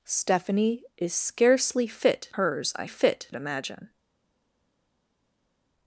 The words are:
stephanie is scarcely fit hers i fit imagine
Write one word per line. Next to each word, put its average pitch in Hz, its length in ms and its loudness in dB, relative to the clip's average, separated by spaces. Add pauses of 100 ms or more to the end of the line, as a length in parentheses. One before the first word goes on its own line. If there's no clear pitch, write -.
stephanie 208 800 0 (140)
is 170 160 -4
scarcely 247 720 2
fit - 500 0
hers 160 400 -2
i - 100 -8
fit - 500 -2
imagine 135 560 -8 (2000)